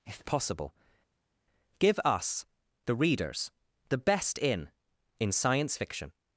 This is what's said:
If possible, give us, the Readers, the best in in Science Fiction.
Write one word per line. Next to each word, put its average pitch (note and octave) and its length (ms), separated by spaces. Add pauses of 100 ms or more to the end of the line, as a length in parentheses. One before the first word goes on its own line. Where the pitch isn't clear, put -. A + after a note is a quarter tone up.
If - 200
possible, D2+ 480 (1040)
give G#3 260
us, - 400 (400)
the A#2+ 100
Readers, A2+ 560 (380)
the C3+ 80
best F#3+ 420
in G2+ 300 (500)
in G#2 120
Science C3+ 460
Fiction. - 360 (260)